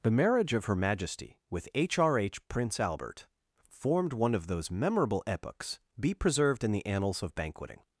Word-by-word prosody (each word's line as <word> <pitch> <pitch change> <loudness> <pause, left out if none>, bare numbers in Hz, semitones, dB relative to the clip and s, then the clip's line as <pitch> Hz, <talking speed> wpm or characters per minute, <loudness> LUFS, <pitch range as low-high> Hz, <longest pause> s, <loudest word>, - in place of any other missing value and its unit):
The 115 - +4
marriage 210 - +4
of 115 -3 +1
Her 100 - +1
Majesty 95 -2 -2
with - - -6
H. 170 +5 +2
R. 160 -5 +6
H. 100 -2 -3
Prince 120 -4 -2
Albert - - -4 0.4
formed 170 +3 0
one 120 0 +2
of 90 -7 -1
those 85 -3 -4
memorable 90 - +1
epochs - - -6 0.2
be 150 +8 +1
preserved 145 - +3
in 110 - +2
the 100 -1 -1
annals 100 -1 0
of 100 -5 -6
banqueting. 80 -2 -8
115 Hz, 180 wpm, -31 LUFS, 100-145 Hz, 0.4 s, R